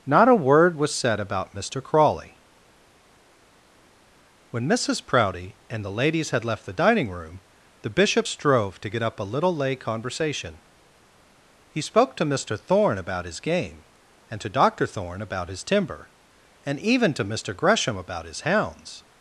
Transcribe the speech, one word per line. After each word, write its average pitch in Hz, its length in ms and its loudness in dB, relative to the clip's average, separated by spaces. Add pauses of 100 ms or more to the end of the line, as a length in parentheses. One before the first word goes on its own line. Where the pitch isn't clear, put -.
Not 165 220 6
a 254 80 8
word 160 420 6
was 143 180 -2
said 110 240 0
about 98 340 -4
Mister 98 260 -8
Crawley. 131 640 2 (2000)
When 120 160 -6
Missus 233 360 0
Proudie 95 560 0 (120)
and 107 140 -6
the 98 80 -8
ladies 151 380 0
had 117 160 -2
left 113 200 -4
the 98 140 -8
dining 180 300 2
room, 87 320 -12 (400)
the 113 80 -8
bishop 208 400 2
strove 117 560 0
to 110 80 -10
get 113 140 -4
up 113 160 -4
a 98 120 -6
little 170 240 0
lay 135 220 -4
conversation. 117 840 -6 (1080)
He 156 120 -6
spoke 247 360 2
to 175 80 0
Mister 135 320 -2
Thorne 185 400 2
about 90 280 -6
his 85 140 -10
game, 117 460 -4 (440)
and 110 120 -10
to 110 80 -8
Doctor 147 360 2
Thorne 90 360 -8
about 95 260 -6
his 92 160 -10
timber, 175 480 -2 (540)
and 143 120 -4
even 226 360 2
to 120 100 -4
Mister 107 300 -6
Gresham 165 420 0
about 87 300 -10
his 82 160 -14
hounds. 156 640 -4 (160)